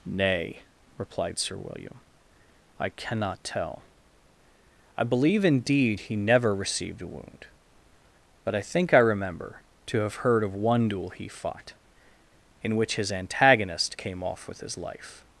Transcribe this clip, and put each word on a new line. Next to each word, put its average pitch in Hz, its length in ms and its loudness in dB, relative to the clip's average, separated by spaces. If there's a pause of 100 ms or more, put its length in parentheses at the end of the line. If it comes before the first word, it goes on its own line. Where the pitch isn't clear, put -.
"Nay," 95 580 -2 (340)
replied - 400 -6
sir - 220 -6
William, 50 420 -14 (800)
"I 98 100 0
cannot 104 540 -4
tell. - 420 -6 (1120)
I - 60 -2
believe 143 420 2
indeed 135 560 4
he - 140 -6
never 107 400 4
received 90 480 -6
a 87 40 -10
wound, - 380 -14 (960)
but 104 120 -2
I 104 60 0
think 175 320 0
I 139 60 10
remember 98 600 0 (260)
to 117 120 0
have 104 260 -4
heard 117 180 6
of 98 120 -2
one 113 340 4
duel 92 200 -4
he - 180 -12
fought, - 460 -10 (920)
in 110 120 -2
which 110 200 0
his 104 160 -4
antagonist 98 880 2
came 92 260 -8
off 90 240 -6
with - 140 -14
his - 160 -10
life." - 440 -12 (180)